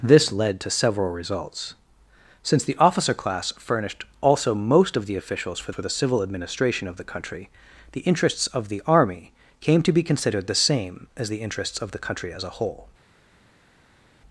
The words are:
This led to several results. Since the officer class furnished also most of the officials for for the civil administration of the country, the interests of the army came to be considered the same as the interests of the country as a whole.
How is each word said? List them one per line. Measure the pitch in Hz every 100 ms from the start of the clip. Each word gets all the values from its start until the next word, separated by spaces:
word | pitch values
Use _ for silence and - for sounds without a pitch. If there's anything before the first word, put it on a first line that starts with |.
This | 120 147 -
led | 101 107 95
to | 101
several | - 123 101 92
results. | 87 85 95 76 - - - _ _ _ _ _ _
Since | - 147
the | - -
officer | 170 185 147
class | 120 - 92 - -
furnished | - 117 101 - - _
also | 139 143 131
most | 107 107 151 185 127
of |
the | 101
officials | 95 - 95 92 87
for | -
for | 101
the | 92
civil | - 135 123
administration | 95 95 90 - 127 - 95
of | 90
the |
country, | - 90 - 85 95 _ - - -
the | 135
interests | 180 170 - - -
of | 131 104
the | 101 -
army | 165 113 90 - _ _ _
came | - 165
to | 160
be | 165
considered | 165 151 123 101 95
the |
same | 98 - 139 92 90 - -
as | 107
the | 107
interests | 110 - 95 -
of | 107
the | -
country | - 104 90
as | 82
a | 92
whole. | - 104 - - _ _ _ _ _ _ _ _ _ _ _ _ _ -